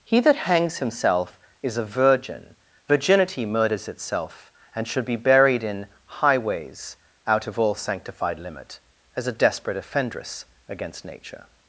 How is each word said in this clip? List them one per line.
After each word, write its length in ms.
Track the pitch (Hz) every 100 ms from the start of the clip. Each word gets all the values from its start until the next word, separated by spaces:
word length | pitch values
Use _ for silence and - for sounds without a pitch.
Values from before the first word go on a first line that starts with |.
He 160 | _ 226
that 140 | 277
hangs 440 | 285 - 170 170 -
himself 600 | 120 - 107 90 90 _ _ _
is 160 | 131 110
a 80 |
virgin: 680 | 107 120 131 131 135 80 - - _ _ -
virginity 580 | 143 139 196 185 -
murders 420 | 107 113 110 107 -
itself, 640 | - - 95 80 - - _ _
and 120 | 113 113
should 180 | 135
be 120 | 120 117
buried 480 | 127 135 135 123
in 240 | 110 101 101 _ _
highways 920 | - 143 131 110 92 71 82 - - _ _ -
out 180 | 110 -
of 140 | 104
all 160 | 110 101
sanctified 640 | - 95 - - 87 82
limit, 400 | 87 71 62 - _ _ _ -
as 120 | 120
a 40 |
desperate 460 | 113 120 - - 95
offendress 680 | - 143 123 67 - - - _ -
against 360 | - 90 -
nature. 440 | 90 73 - - - _